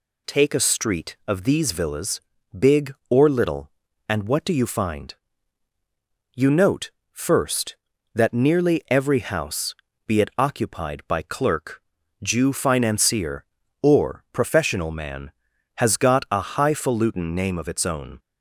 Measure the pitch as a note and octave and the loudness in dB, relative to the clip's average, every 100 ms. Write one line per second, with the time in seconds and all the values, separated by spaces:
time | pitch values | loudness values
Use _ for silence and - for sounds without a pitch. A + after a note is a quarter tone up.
0 | _ _ - C#3+ C#3+ C3 - - A#2 F2 | _ _ -4 2 2 2 0 0 -2 -2
1 | - - - G2 G2+ D3+ D3 F2 D#2+ D2 | -4 -14 -6 -2 0 0 0 -4 -4 -4
2 | G#2 - _ _ _ F#2 B2+ D3 C#3+ - | -8 -8 _ _ _ 2 4 4 0 -14
3 | _ B2 D3+ B2+ F#2+ C#2+ C#2+ _ _ _ | _ 4 6 4 0 -2 -10 _ _ _
4 | - G#2+ G2+ D3 - D3+ A#2 - F#2 D2 | -4 -2 0 -2 0 -2 0 -2 -4 -6
5 | C2+ - _ _ _ _ _ _ _ _ | -14 -20 _ _ _ _ _ _ _ _
6 | _ _ _ - C3+ D3+ F#3+ F#2+ - _ | _ _ _ 0 2 4 4 2 -8 _
7 | _ - - D3 D2+ - - - _ _ | _ -12 0 0 0 -6 -8 -14 _ _
8 | _ G#2+ A2+ A#2+ C#3 F3 F3 E3 _ C3 | _ 0 0 2 2 2 2 -2 _ 0
9 | C#3 C3+ - F2+ D2+ - - - _ _ | 2 0 0 -6 -6 -8 -8 -10 _ _
10 | - G#2+ G2+ - C#3 - G#2+ - D#2 D2 | -2 2 2 0 -2 -2 -6 -6 -8 -10
11 | _ E2 - - B2 D#2+ - - _ _ | _ -4 -4 -4 -2 -2 -6 -20 _ _
12 | _ _ G2 A2+ C3+ C3 C#3 B2+ A#2 G#2+ | _ _ -4 0 0 0 0 2 2 2
13 | - A2+ D#2 C#2 _ _ _ _ C#3+ C3+ | 0 0 -4 -6 _ _ _ _ 4 6
14 | C#2 - _ - A#2+ D#3 D3+ G#2 D#2+ D#2+ | 4 -6 _ -4 2 2 0 -4 -4 -6
15 | D2 C#2 C#2+ _ _ _ _ - A#2+ - | -8 -10 -14 _ _ _ _ -2 0 2
16 | B2+ C3 - G2+ - - D3 D3+ - A2+ | 2 2 0 -4 -4 0 0 0 -2 0
17 | A2+ F2+ E2 E2+ F#2+ F2 D#2+ E2 F#2 D#2 | 0 -2 -4 -2 -2 -4 -6 -4 -4 -4
18 | C2 C2+ _ _ | -10 -18 _ _